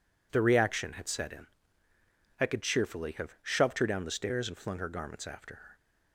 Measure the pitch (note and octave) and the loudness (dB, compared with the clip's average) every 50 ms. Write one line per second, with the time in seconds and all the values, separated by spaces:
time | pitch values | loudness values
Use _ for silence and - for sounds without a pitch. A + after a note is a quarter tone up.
0 | _ _ _ _ _ _ - B2 A2 A#2 A#2+ A#2 A2 G#2 - - - D#2+ - - | _ _ _ _ _ _ 0 4 6 8 8 8 6 4 2 -4 -6 -8 -10 -10
1 | - - - - E2+ C#2+ - D2 D2+ _ _ _ _ _ _ _ _ _ _ _ | -8 -6 -6 -6 -6 -6 -8 -14 -16 _ _ _ _ _ _ _ _ _ _ _
2 | _ _ _ _ _ _ _ _ C3 - - A2 - - - C3 G#2+ - - E2+ | _ _ _ _ _ _ _ _ 0 0 0 -2 -2 0 2 2 2 2 -2 -6
3 | D#2+ D#2 - - E2+ - - _ _ - - - C#3 C3 - - B2 G#2+ G2+ F#2+ | -6 -6 -6 -8 -10 -10 -10 _ _ -4 4 4 4 4 4 0 0 2 2 -2
4 | F2+ D#2+ - - - G#2 B2 B2 A#2+ G#2 F2 - - G#2+ F#2+ E2+ F#2 E2+ E2+ F2 | -2 -4 -6 -4 -4 -2 -2 -2 -4 -6 -8 -8 -8 -8 -6 -4 -6 -6 -6 -8
5 | D#2 C#2+ - - - - - - - - - - - - - _ _ _ _ _ | -8 -10 -10 -12 -12 -12 -12 -14 -16 -18 -18 -16 -18 -20 -20 _ _ _ _ _
6 | _ _ | _ _